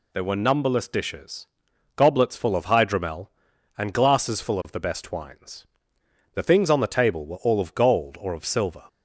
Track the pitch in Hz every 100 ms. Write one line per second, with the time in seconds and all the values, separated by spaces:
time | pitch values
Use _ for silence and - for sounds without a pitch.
0 | _ 95 95 98 117 147 135 123 - 107
1 | - 78 - - - _ _ _ _ -
2 | 143 135 123 - 120 92 85 117 107 98
3 | 85 80 92 _ _ _ _ - 104 101
4 | 135 139 - 107 - 98 - 90 85 82
5 | - 85 71 62 - - _ _ _ _
6 | _ _ _ - - 185 170 147 113 -
7 | 120 82 76 87 117 107 85 - 123 101
8 | 71 - 98 82 - 120 95 82 - _